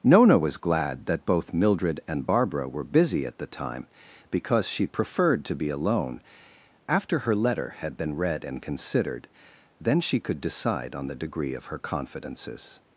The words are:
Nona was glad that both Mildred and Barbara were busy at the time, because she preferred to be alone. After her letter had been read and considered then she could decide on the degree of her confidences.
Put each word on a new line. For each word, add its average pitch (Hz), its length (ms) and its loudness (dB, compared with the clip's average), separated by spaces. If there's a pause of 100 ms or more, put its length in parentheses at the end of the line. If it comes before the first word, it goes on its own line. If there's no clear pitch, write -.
Nona 165 360 10
was 78 180 2
glad 76 500 0
that 85 200 -2
both 85 260 0
Mildred 87 560 2
and 73 180 -4
Barbara 90 440 0
were 65 160 -8
busy 92 420 2
at 60 120 -10
the 73 80 -6
time, 64 420 -8 (420)
because 104 380 0
she - 180 -2
preferred 123 600 0
to 82 100 -4
be 73 140 -2
alone. 71 520 -2 (680)
After 160 320 0
her 117 140 0
letter 104 360 0 (100)
had 76 180 -6
been 76 180 -2
read 82 280 -2
and 67 180 -8
considered 71 680 -4 (520)
then 139 200 2
she 135 200 0
could 80 200 -4
decide 71 560 -4
on 69 120 -6
the 71 80 -6
degree 73 380 -4
of 64 120 -10
her 73 120 -10
confidences. - 1000 -10 (160)